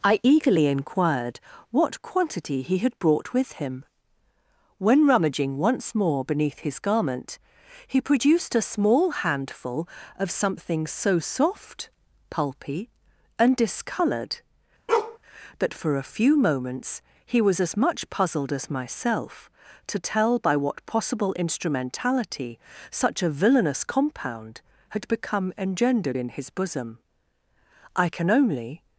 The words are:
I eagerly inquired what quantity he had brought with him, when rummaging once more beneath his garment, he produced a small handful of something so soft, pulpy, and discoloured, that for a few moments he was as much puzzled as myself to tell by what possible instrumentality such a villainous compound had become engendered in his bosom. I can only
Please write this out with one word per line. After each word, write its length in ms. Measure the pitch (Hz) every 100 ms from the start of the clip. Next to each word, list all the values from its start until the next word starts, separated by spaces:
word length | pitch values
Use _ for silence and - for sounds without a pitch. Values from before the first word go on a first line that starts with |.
I 160 | 196 214
eagerly 420 | 254 302 294 175
inquired 720 | 147 139 139 - 170 135 120 - - - _
what 320 | 240 339 -
quantity 640 | - 359 339 185 - 135
he 160 | 127 185
had 180 | 247 _
brought 360 | 165 151 -
with 200 | - 262
him, 320 | - 139 131 - _ _ _ _ _ _ _ _ _
when 260 | 190 277
rummaging 520 | 294 240 160 147 139 135
once 360 | 180 262 -
more 320 | 214 185 139
beneath 340 | 131 151 151 -
his 200 | 151 135
garment, 580 | 202 226 165 127 - - _ _ _ -
he 160 | - 269
produced 540 | - 277 285 339 -
a 80 | 233
small 480 | - - 202 254 359
handful 760 | - 180 139 135 - 127 127 170 - - -
of 140 | 190
something 560 | - 196 185 - 160 156
so 320 | - 214 180
soft, 720 | - - 320 - - - - _ _ _ _
pulpy, 580 | - 143 135 - 147 233 _ _ _ _ -
and 180 | 240
discoloured, 840 | 254 226 - - - 330 117 117 - _ _ _ _ - - - - _ - - -
that 140 | -
for 240 | - 165 139
a 180 | -
few 220 | - 240 302
moments 640 | 196 139 127 127 - - _ _
he 160 | _ 240
was 180 | 202 180
as 160 | 175
much 340 | 196 277 - -
puzzled 440 | - 185 151 139
as 180 | 139 -
myself 800 | 135 127 - 240 196 107 - - _ - - -
to 120 | 196
tell 400 | - 214 226 240
by 160 | 160
what 300 | 147 143 -
possible 480 | - 226 - 214 196
instrumentality 1200 | - 170 - 170 139 127 - 247 262 220 - 123 117 - - -
such 320 | - 247 -
a 80 | 175
villainous 540 | 143 208 269 170 131
compound 800 | - - 302 - 131 117 110 - _ _ _
had 140 | 214 -
become 440 | 220 - 202 185 -
engendered 600 | 190 185 240 247 147
in 140 | 127 123
his 220 | - 131
bosom. 480 | - 185 147 117 113 _ _ _ _ _ _ _ _ - -
I 140 | 175
can 180 | - 170
only 560 | 240 254 131 117 160 _